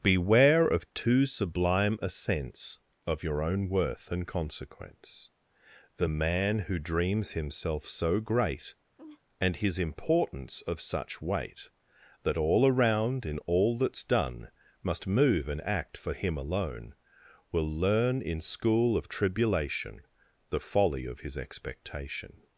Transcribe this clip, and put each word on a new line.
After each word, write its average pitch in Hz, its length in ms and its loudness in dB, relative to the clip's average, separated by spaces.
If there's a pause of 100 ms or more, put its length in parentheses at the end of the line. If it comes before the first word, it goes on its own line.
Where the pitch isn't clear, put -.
Beware 113 600 6
of - 300 0
too 131 320 4
sublime 92 720 0
a 92 80 -2
sense - 720 -4 (260)
Of 80 160 -2
your 76 220 -2
own 95 260 0
worth 87 420 -2
and 87 140 -2
consequence: - 1040 -8 (680)
The 87 100 2
man 87 540 2
who 90 200 -2
dreams 87 520 0
himself 78 520 -4
so 87 380 0
great, 110 540 -2 (640)
And 92 140 2
his 92 240 0
importance 78 880 -2
of 80 120 -4
such - 400 -6
weight, 78 520 -4 (500)
That 80 160 0
all 87 300 4
around, 123 580 2
in 76 220 -2
all 98 320 4
that's - 240 0
done, 62 480 -2 (320)
Must 85 240 -2
move 98 420 4
and 76 120 -4
act - 360 -4
for - 160 -6
him 85 240 -2
alone, 69 560 -4 (580)
Will 80 160 0
learn 107 540 2
in 80 180 -2
school 113 580 2
of - 120 -4
tribulation 92 960 -2 (480)
The 76 80 0
folly 73 480 0
of 62 140 -8
his 69 180 -6
expectation. - 1040 -10 (160)